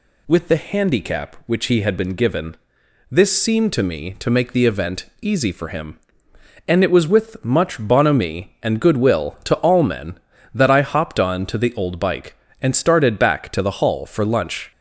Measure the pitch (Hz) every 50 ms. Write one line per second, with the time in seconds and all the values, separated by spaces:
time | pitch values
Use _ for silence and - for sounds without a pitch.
0 | _ _ _ _ _ - 156 175 - - - 151 - - - 202 202 190 139 104
1 | - - 82 76 73 - - - - - 113 117 - - 123 110 101 104 95 90
2 | 95 92 95 87 117 110 82 85 80 80 80 _ _ _ _ _ _ _ _ _
3 | _ _ 123 156 202 196 - - - 226 220 220 220 208 - - 98 90 82 73
4 | 73 92 95 - - 123 117 123 123 - - 123 120 117 104 101 87 87 92 -
5 | - _ _ _ - 208 214 175 127 98 87 - 82 80 85 78 78 78 80 _
6 | _ _ _ _ _ _ _ - - - _ - _ - 165 185 190 156 180 175
7 | 160 151 202 220 220 - - - - 113 127 156 185 180 - - 107 104 120 135
8 | 147 151 147 123 92 80 78 87 92 - _ _ - 113 110 110 - 170 160 117
9 | 123 135 101 78 73 71 - - - - - - - 165 185 180 156 98 71 62
10 | 69 82 87 _ _ _ _ _ - _ - 113 135 131 135 139 143 - - 151
11 | 165 - - - 95 92 92 92 95 - - 107 117 120 - - 95 90 90 85
12 | 98 92 80 67 - - _ _ _ _ _ _ - 131 127 - - 165 165 165
13 | 147 120 107 95 123 107 76 - - - - 104 92 98 95 - 151 127 82 67
14 | 73 - - - 104 107 117 110 87 80 - - - - _ _